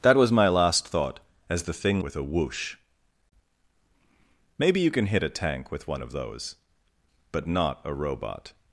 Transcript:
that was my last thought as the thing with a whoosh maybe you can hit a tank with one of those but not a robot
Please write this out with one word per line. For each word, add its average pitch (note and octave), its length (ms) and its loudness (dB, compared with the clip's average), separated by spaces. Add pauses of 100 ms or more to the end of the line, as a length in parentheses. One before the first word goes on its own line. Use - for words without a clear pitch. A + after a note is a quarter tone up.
that C3 140 8
was B2 140 6
my A2 160 6
last F2 400 2
thought C#2 320 -4 (300)
as E2+ 140 -2
the E2+ 100 -8
thing G2 300 0
with C#2+ 160 -8
a D2 60 -6
whoosh D2 540 -4 (1800)
maybe F#3 200 2
you E3 120 2
can G#2+ 160 0
hit G2+ 160 0
a D2+ 60 -2
tank C#2 420 -6
with D2+ 160 -10
one C2+ 160 -6
of A#1+ 80 -14
those A#1+ 420 -10 (800)
but D#2+ 160 -4
not E2+ 360 -2
a D2 80 -6
robot C2 600 -8 (220)